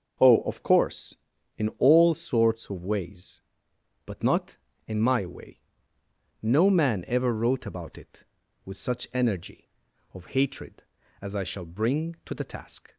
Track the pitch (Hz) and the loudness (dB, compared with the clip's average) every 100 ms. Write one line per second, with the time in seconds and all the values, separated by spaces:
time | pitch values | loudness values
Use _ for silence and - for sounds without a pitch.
0 | _ _ 131 117 - - - 185 80 - | _ _ 6 6 2 -6 2 4 4 -4
1 | - - _ _ _ - 107 - 131 160 | -12 -14 _ _ _ -6 -6 2 4 6
2 | 170 156 - 117 113 113 - 92 90 104 | 4 0 -2 2 2 0 -8 -8 -2 -4
3 | 87 92 - - _ _ _ _ _ _ | -4 -12 -16 -18 _ _ _ _ _ _
4 | - 101 117 175 - - _ _ - 107 | -14 -4 0 0 -4 -20 _ _ -6 0
5 | 117 123 92 87 - - _ _ _ _ | 2 0 -2 -10 -16 -20 _ _ _ _
6 | _ _ _ _ 110 139 196 185 139 101 | _ _ _ _ 0 4 4 4 2 0
7 | - 123 127 110 120 131 104 90 78 - | -2 0 0 0 0 0 -4 -8 -10 -12
8 | 71 - _ _ _ _ - 95 - 120 | -16 -20 _ _ _ _ -12 -6 -4 -4
9 | - 127 123 92 - - _ _ _ _ | -4 0 0 0 -6 -18 _ _ _ _
10 | _ 95 - 131 139 - - - _ _ | _ -14 -4 -2 -2 -4 -14 -14 _ _
11 | _ _ 101 101 92 98 85 87 113 147 | _ _ -6 -4 -4 -6 -10 -2 0 0
12 | 165 165 - 135 135 - - - - | -4 -10 -12 -8 -6 -8 -10 -14 -14